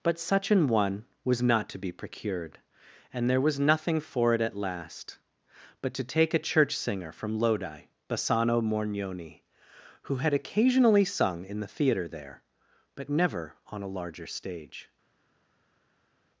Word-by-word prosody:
But 170 -1 +1
such 195 +4 0
an 190 -8 +5
one 105 -2 +1 0.2
was 125 -1 +1
not 115 -3 +3
to - - -9
be 95 -1 -5
procured, 90 -3 -7 0.5
and 120 0 0
there 130 +1 +3
was 145 0 +1
nothing 155 +3 +3
for 120 -6 +1
it 115 - +1
at 115 -2 -1
last 90 -4 -7 0.6
but - - -4
to 130 - -2
take 160 +5 +2
a 165 - +3
church 155 -2 +3
singer 90 -5 -4
from 110 +5 -5
Lodi, 100 -10 -1 0.2
Bassano 115 +1 +1
Morgnoni, 100 -7 -4 0.6
who 135 - -3
had 150 +4 +1
occasionally 220 - +5
sung 95 - -1
in 100 +2 -7
the 105 - -5
theatre 125 - 0
there, 75 -4 -13 0.5
but 140 0 -10
never 145 - 0 0.2
on 105 -1 -7
a 100 - -6
larger 90 -4 -8
stage. 85 -7 -9
115 Hz, 150 wpm, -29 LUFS, 95-150 Hz, 0.6 s, an